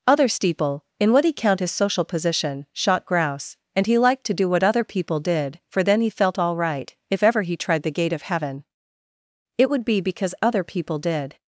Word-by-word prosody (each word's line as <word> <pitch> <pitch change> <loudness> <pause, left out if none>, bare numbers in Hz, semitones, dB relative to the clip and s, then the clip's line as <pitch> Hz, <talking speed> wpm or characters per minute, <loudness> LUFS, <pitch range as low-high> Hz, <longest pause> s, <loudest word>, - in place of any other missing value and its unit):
Other 280 +1 +6
steeple, 155 -9 -1 0.2
in 210 +2 +4
what 280 +5 +6
he 330 - +3
count 200 -8 +1
his 180 -2 -2
social 200 -3 +1
position, 160 -4 -2
shot 190 -3 +1
grouse, 155 -6 -1 0.2
and 195 +1 +2
he 235 +1 +4
liked 250 +2 +3
to 205 - 0
do 195 -2 0
what 180 0 +2
other 220 +4 +4
people 175 -7 -3
did, 150 -1 -2
for 190 - 0
then 205 +4 +4
he 225 - +2
felt 190 -3 0
all 170 -1 +1
right: 160 -6 -3
if 195 +1 -1
ever 215 0 +5
he 175 -1 -4
tried 165 -3 -1
the 160 - -2
gate 170 +2 -1
of 155 - -5
heaven, 145 -6 -4 0.9
it 255 +2 +5
would 275 -5 -1
be 215 -4 +1
because 185 0 -3
other 220 -3 +2
people 165 -3 -5
did. 150 -3 -4
180 Hz, 215 wpm, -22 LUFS, 160-210 Hz, 0.9 s, Other